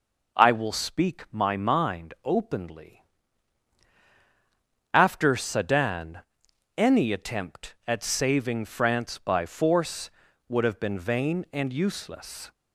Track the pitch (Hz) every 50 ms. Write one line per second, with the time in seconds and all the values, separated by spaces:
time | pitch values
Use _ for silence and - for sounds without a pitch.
0 | _ _ _ _ _ _ _ - 113 120 120 110 110 110 104 - - - - -
1 | 175 185 - - - _ - 110 104 98 101 98 98 113 135 165 170 120 92 85
2 | 82 80 - _ _ 127 170 233 220 _ - 104 90 82 80 78 78 - - _
3 | _ _ _ _ _ _ _ _ _ _ _ _ _ _ _ _ _ _ _ _
4 | _ _ _ _ _ _ _ _ _ _ _ _ _ _ _ _ _ _ - 139
5 | 180 190 - - - 139 127 - - - - 117 92 85 135 143 143 110 90 85
6 | 82 80 82 92 _ _ _ _ _ _ _ _ _ _ _ - 208 254 269 233
7 | 143 110 101 92 _ - 120 104 92 85 _ - - - - _ _ - 117 107
8 | - - - - 139 131 139 143 117 127 117 113 107 - - - 123 117 120 120
9 | 117 - - - _ - 95 87 85 - - - 160 160 170 175 160 - - -
10 | - - _ _ _ _ _ _ _ _ 120 120 113 117 104 _ 110 104 101 92
11 | 85 110 117 123 135 151 165 180 180 _ - 143 139 131 127 139 185 202 - -
12 | - - - - - - - - - - _ _ _ _